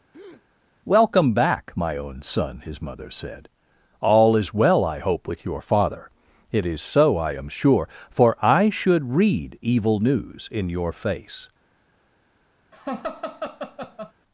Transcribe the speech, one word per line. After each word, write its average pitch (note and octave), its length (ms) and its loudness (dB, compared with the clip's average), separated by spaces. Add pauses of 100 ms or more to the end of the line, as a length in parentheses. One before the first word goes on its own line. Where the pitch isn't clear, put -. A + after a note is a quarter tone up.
(840)
"Welcome F#3 480 2
back, B2 440 -2
my E2 180 -4
own C#2 280 -10
son," C#2 360 -6
his D#2 220 -12
mother C2+ 280 -12
said; - 380 -14 (540)
"all A2 340 6
is G#2+ 180 0
well, A#2+ 300 4
I D#2 160 -4
hope, F2 300 -2
with - 160 -8
your D2 160 -6
father; - 500 -2 (400)
It G2+ 160 -2
is E2 140 -4
so, C#3 360 2
I D#2 180 -2
am C#2+ 120 -12
sure, C3 400 2 (240)
for A#2 300 4
I D#3 280 4
should E3 440 0
read C#3 480 0
evil A2 400 2
news - 500 -2
in G2 180 -4
your F2 220 -2
face." - 580 -8 (2750)